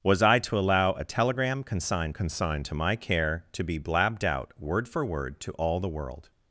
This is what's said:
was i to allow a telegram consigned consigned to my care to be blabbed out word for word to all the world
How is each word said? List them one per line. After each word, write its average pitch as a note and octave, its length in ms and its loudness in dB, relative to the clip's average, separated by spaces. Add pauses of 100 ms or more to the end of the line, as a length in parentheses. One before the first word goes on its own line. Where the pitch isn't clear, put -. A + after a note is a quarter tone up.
was G2 200 6
i A2+ 160 6
to A#2 180 -2
allow F#2+ 360 4
a - 100 -6
telegram C3 600 0
consigned E2 520 -2
consigned D#2+ 560 -2
to - 80 -6
my D#2+ 200 0
care E2 600 0
to F#2+ 100 -4
be E2 140 -2
blabbed F2 440 0
out D2 380 -2
word F2+ 260 -2
for D#3 200 -6
word C#2+ 360 -6
to - 100 -8
all E2 280 0
the F#2+ 80 -4
world D2 400 -8 (240)